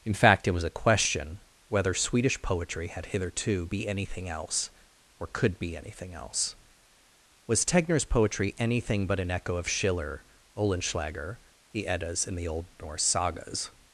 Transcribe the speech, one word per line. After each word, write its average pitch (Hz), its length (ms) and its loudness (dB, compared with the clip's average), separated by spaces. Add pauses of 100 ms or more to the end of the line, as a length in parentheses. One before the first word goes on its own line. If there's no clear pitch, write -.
In 107 100 -2
fact 101 340 8
it 101 40 2
was 87 120 0
a 82 60 -2
question 92 680 0 (280)
whether 98 260 0
Swedish - 480 0
poetry 87 460 -4
had - 200 -12
hitherto 92 600 -2
be 101 220 -4
anything 95 400 -4
else, - 440 -4 (480)
or 87 80 -6
could - 320 0
be 82 160 -6
anything 90 380 -12
else. - 420 -6 (920)
Was 113 200 2
Tegner's 165 400 4
poetry 104 520 2
anything 117 480 2
but 95 140 0
an 90 100 -2
echo 90 260 -2
of 87 120 -2
Schiller, 78 560 0 (340)
Oehlenschläger, 90 800 -2 (340)
the 104 140 -4
Eddas 87 400 -2
and 95 120 -6
the 85 100 -4
old 80 180 -4 (160)
Norse 76 220 -6
sagas? - 680 0 (240)